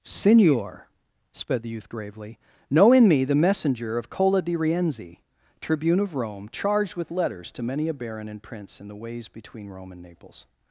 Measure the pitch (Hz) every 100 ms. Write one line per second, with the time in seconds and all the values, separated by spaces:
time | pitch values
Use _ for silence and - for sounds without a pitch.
0 | - - 196 226 185 127 98 - - _
1 | _ _ _ - - 127 113 113 - 117
2 | 104 104 107 113 _ _ _ 147 214 254
3 | 220 143 131 143 170 202 151 117 117 117
4 | - - 190 196 170 170 160 170 175 113
5 | 87 85 _ _ _ _ - 156 160 180
6 | 202 151 113 101 104 - 208 208 202 -
7 | 165 180 160 92 87 - 120 139 156 143
8 | 120 110 107 107 - 110 98 - 101 104
9 | 113 120 110 - - 113 101 95 92 90
10 | 87 85 95 - - _ _